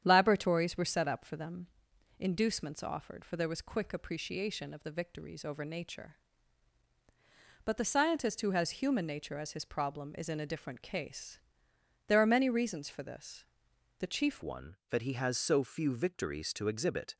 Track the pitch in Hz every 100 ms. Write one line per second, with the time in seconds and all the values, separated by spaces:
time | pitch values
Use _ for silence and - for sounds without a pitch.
0 | 185 185 196 202 185 170 170 - 175 175
1 | 151 123 - 156 160 175 175 _ _ _
2 | _ - 190 170 220 - 151 151 - -
3 | - - - 170 165 165 - 220 202 180
4 | - 160 - 180 208 - 143 151 156 156
5 | 170 - 147 160 156 147 147 165 170 -
6 | - - _ _ _ _ _ _ _ _
7 | _ _ _ - - - - 220 233 277
8 | 311 330 220 - 208 185 170 - 269 254
9 | 165 147 - 147 151 151 - - 143 147
10 | 143 151 165 156 151 156 - - - 185
11 | 139 - - - _ _ _ _ _ _
12 | - 214 220 240 262 233 240 160 147 -
13 | 123 120 - - _ _ _ _ _ _
14 | - - 294 - 76 64 69 92 _ 120
15 | 123 123 127 123 - 143 131 - 151 120
16 | 175 - 82 73 78 - 104 110 165 90
17 | -